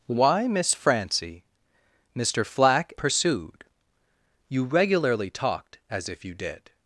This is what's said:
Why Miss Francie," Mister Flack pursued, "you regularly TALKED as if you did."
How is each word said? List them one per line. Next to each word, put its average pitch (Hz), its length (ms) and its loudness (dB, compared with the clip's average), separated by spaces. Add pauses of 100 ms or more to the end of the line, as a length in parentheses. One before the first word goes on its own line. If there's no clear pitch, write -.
Why 139 400 2
Miss 196 260 0
Francie," 92 720 -2 (680)
Mister 117 280 -2
Flack 131 500 4
pursued, - 720 -2 (840)
"you 131 160 -2
regularly 139 680 0
TALKED - 500 -6 (100)
as 95 180 -6
if - 160 -12
you 92 100 -10
did." 82 380 -10 (160)